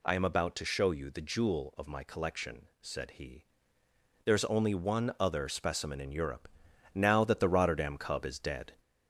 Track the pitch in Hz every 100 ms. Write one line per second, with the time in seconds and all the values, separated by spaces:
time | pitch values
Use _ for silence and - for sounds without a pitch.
0 | - 92 92 87 87 - - - 98 73
1 | 69 69 76 110 117 78 67 - 73 71
2 | - - 80 - - 60 - _ - -
3 | 64 - 65 64 _ _ _ _ _ _
4 | _ _ - 107 - 107 107 98 90 110
5 | 120 - 95 78 67 - 80 76 76 69
6 | 69 73 80 62 - - - - - 98
7 | 101 107 110 107 95 90 87 78 73 71
8 | - 69 69 71 76 67 - - _ _